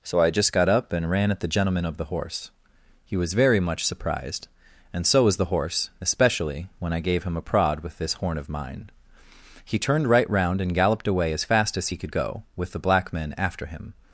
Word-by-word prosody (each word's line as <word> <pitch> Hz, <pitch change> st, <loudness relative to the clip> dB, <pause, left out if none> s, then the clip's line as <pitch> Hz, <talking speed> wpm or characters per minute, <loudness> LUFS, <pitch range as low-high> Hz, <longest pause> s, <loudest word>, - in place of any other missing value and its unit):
So 90 Hz, -, -1 dB
I 80 Hz, 0 st, +5 dB
just 105 Hz, +5 st, +3 dB
got 90 Hz, -2 st, +4 dB
up -, -, +2 dB
and 85 Hz, -1 st, -2 dB
ran 100 Hz, +3 st, +2 dB
at 100 Hz, -, -4 dB
the -, -, -2 dB
gentleman 90 Hz, 0 st, 0 dB
of 80 Hz, -3 st, -6 dB
the -, -, -5 dB
horse; -, -, -6 dB, 0.6 s
he -, -, -7 dB
was 90 Hz, -1 st, -1 dB
very 120 Hz, -1 st, +5 dB
much 85 Hz, -3 st, -2 dB
surprised, -, -, -4 dB, 0.4 s
and 85 Hz, -1 st, -5 dB
so 130 Hz, +4 st, +6 dB
was 100 Hz, -3 st, +4 dB
the 95 Hz, -4 st, -2 dB
horse, -, -, -1 dB
especially 75 Hz, +3 st, +2 dB
when 85 Hz, -2 st, -4 dB
I 85 Hz, -, -2 dB
gave 90 Hz, +1 st, -1 dB
him 85 Hz, -2 st, -4 dB
a 80 Hz, -, -4 dB
prod 75 Hz, -1 st, +1 dB
with 85 Hz, 0 st, -11 dB
this 80 Hz, -1 st, -2 dB
horn 90 Hz, -4 st, -4 dB
of 70 Hz, -1 st, -8 dB
mine. 70 Hz, -3 st, -9 dB, 0.7 s
He -, -, -1 dB
turned 140 Hz, +4 st, +1 dB
right 120 Hz, +1 st, +5 dB
round 95 Hz, -2 st, +1 dB
and 90 Hz, -1 st, -2 dB
galloped 105 Hz, +4 st, +2 dB
away 90 Hz, -5 st, +1 dB
as 75 Hz, -, -1 dB
fast 110 Hz, -2 st, +2 dB
as 90 Hz, -3 st, -2 dB
he -, -, -3 dB
could -, -, -10 dB
go, 110 Hz, -1 st, -4 dB
with 90 Hz, 0 st, -6 dB
the -, -, -6 dB
black 95 Hz, -1 st, +2 dB
men 80 Hz, -3 st, -5 dB
after -, -, -3 dB
him. -, -, -13 dB
90 Hz, 230 wpm, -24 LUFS, 85-100 Hz, 0.7 s, so